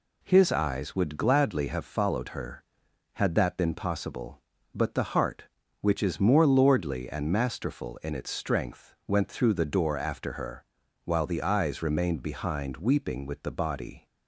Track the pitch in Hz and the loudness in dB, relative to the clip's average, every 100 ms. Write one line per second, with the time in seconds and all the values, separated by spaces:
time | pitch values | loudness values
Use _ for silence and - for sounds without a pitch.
0 | _ _ - 190 185 73 78 65 71 95 | _ _ 4 6 6 2 0 -2 -4 0
1 | 82 76 113 143 135 82 69 82 - - | 0 0 2 4 2 0 -2 -4 -4 -2
2 | 101 69 64 73 62 - _ _ _ _ | 0 -2 -4 -8 -8 -12 _ _ _ _
3 | _ - 98 82 90 - 85 78 92 82 | _ -2 2 4 2 2 0 0 -4 -4
4 | 80 65 60 - _ _ _ 101 110 - | -6 -8 -10 -14 _ _ _ -4 -2 -2
5 | 110 - 90 - - _ _ _ 104 101 | -2 -2 -2 -4 -20 _ _ _ 0 2
6 | 101 80 98 143 156 131 135 127 80 65 | 0 2 4 6 6 6 6 4 0 -6
7 | 62 76 76 98 123 - - - 60 58 | -6 -4 0 0 0 -4 -8 -6 -10 -8
8 | 78 71 - - - 107 62 - - _ | -6 -6 -6 -10 -2 -2 -2 -10 -20 _
9 | - 101 95 - 117 82 78 95 80 71 | 0 0 0 2 2 2 2 2 0 -2
10 | 76 - - 65 60 62 _ _ _ _ | -4 -6 -8 -6 -8 -10 _ _ _ _
11 | - 82 80 85 85 104 80 71 80 78 | -2 0 0 -2 0 0 0 0 0 2
12 | 87 80 64 71 92 73 69 65 98 143 | 0 0 -4 -4 -4 -2 -4 -2 0 0
13 | - 64 69 71 76 67 80 71 55 55 | 0 -6 -6 -6 -6 -4 -4 -4 -8 -12
14 | _ _ | _ _